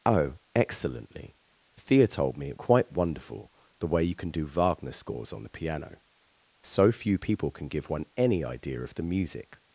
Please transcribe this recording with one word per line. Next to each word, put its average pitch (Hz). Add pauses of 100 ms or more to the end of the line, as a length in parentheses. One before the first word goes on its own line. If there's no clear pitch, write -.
"Oh, 78 (200)
excellently! - (420)
Thea 135
told 67
me 69
it -
quite -
wonderful, 82 (280)
the 87
way 82
you 87
can 85
do 78
Wagner 78
scores -
on -
the -
piano. 78 (640)
So 101
few 101
people 85
can 73
give 73
one 78 (100)
any 110
idea 62
of 62
the 82
music. 87 (160)